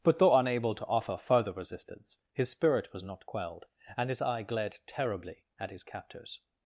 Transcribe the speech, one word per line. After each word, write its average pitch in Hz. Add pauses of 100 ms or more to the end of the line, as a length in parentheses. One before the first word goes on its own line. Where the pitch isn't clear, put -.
But 165
though 180
unable 123
to -
offer 107
further 110
resistance, - (140)
his 127
spirit 139
was 92
not 98
quelled, 87 (280)
and 123
his 127
eye 120
glared 107
terribly 95 (140)
at 95
his 95
captors. - (240)